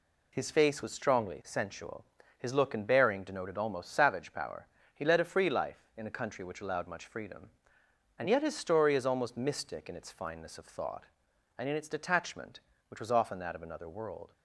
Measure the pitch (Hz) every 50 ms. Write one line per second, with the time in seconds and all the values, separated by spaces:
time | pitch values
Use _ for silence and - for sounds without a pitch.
0 | _ _ _ _ _ _ _ 135 127 - - 160 151 147 143 - - 113 - -
1 | - 147 131 120 110 95 76 67 - - - 135 107 98 - - - - - -
2 | - _ _ _ - _ _ _ - 120 131 143 135 135 - 107 101 107 127 135
3 | 131 113 101 98 95 95 95 95 92 95 87 101 107 113 98 87 90 - - -
4 | 147 139 98 85 78 - _ - 76 55 50 50 - _ _ _ _ _ _ _
5 | 147 151 165 170 170 165 - 190 190 170 127 101 78 71 - - _ _ _ 113
6 | 110 107 - - 123 107 - - 95 90 90 - 104 95 92 87 85 87 85 80
7 | - - - 117 107 95 - 69 90 104 _ _ _ _ _ _ _ _ _ _
8 | _ _ _ - 143 170 226 285 302 302 302 - - - 170 156 151 151 143 135
9 | 120 131 131 127 123 110 - 120 123 147 139 - - - 85 78 - - 90 82
10 | - - - - 92 82 82 82 80 82 - 82 82 - - - 80 58 - -
11 | - _ _ _ _ _ _ _ _ _ _ - 123 139 147 156 147 - - 147
12 | - - 180 170 170 - - - 62 - - - _ _ _ _ _ _ 113 -
13 | 117 107 120 117 110 - 101 92 90 85 85 85 82 82 80 76 82 82 82 104
14 | 113 104 85 87 85 85 _ _